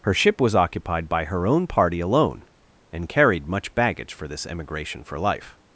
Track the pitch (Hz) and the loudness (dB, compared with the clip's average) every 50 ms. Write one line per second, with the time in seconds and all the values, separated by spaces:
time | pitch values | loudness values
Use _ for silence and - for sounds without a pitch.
0 | - 107 92 - - 208 208 - 135 113 107 98 87 82 - 95 - - 85 82 | 2 2 2 4 4 2 4 4 2 4 4 4 2 2 0 -8 -4 -2 -4 -4
1 | 82 78 85 82 80 76 92 87 87 104 139 170 185 - - - 95 85 85 85 | -2 -2 -2 -2 -2 -2 -2 0 2 2 2 2 0 0 2 2 2 2 2 -2
2 | 85 92 113 151 147 85 62 - - _ _ _ _ _ _ _ _ _ - 80 | -2 2 2 2 2 2 -2 -8 -16 _ _ _ _ _ _ _ _ _ -10 -10
3 | 85 - - 143 147 123 95 82 69 76 92 98 - - _ 117 120 117 82 - | -8 -2 2 4 4 4 4 0 -2 -4 -4 -4 -4 -4 _ 0 0 0 0 -4
4 | 60 - - - 78 71 73 76 - - 85 85 78 71 76 76 76 - - - | -10 -14 -12 -12 -12 -10 -10 -10 -10 -10 -10 -10 -8 -8 -8 -8 -8 -8 -12 -14
5 | - - 71 76 90 101 - - - - - _ _ _ _ | -12 -10 -8 -2 -2 -2 -2 -2 -8 -18 -20 _ _ _ _